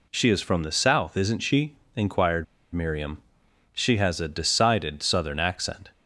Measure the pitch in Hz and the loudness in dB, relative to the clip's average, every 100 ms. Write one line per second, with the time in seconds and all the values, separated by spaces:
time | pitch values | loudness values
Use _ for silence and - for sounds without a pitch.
0 | _ - 123 95 - 90 78 - 127 147 | _ 0 2 2 0 -2 0 0 2 2
1 | 80 95 98 117 - 139 147 - _ - | 0 -2 -2 -2 0 0 0 -8 _ -4
2 | 101 - 87 85 80 _ _ 85 82 76 | -2 2 2 0 -4 _ _ -4 -2 -2
3 | 73 76 _ _ _ _ _ - - 110 | -4 -8 _ _ _ _ _ -4 0 2
4 | 98 85 80 78 80 - 113 107 80 73 | 2 0 -6 -4 -2 2 4 2 -2 -6
5 | - 92 78 73 87 - - - - _ | -2 0 0 -2 -2 -2 -8 -8 -18 _